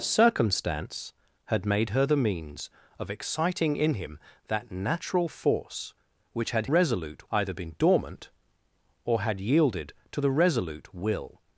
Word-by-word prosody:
Circumstance 165 - +2 0.3
had - - -1
made 105 +1 +1
her 135 +4 +4
the 150 +1 +3
means 85 - -2 0.3
of - - -6
exciting 160 -1 0
in 155 0 +2
him 75 -6 -8 0.3
that 110 +1 -3
natural 165 - -1
force - - -2 0.4
which 115 -1 -2
had 110 -2 0
resolute 125 - +1
either 105 -3 +1
been 85 -3 -9
dormant - - +2 0.7
or 115 -3 +1
had 105 -3 -1
yielded 110 - +2 0.2
to - - -3
the 140 -1 +3
resolute 125 - +1
will. 105 +3 -4
110 Hz, 135 wpm, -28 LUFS, 95-150 Hz, 0.7 s, her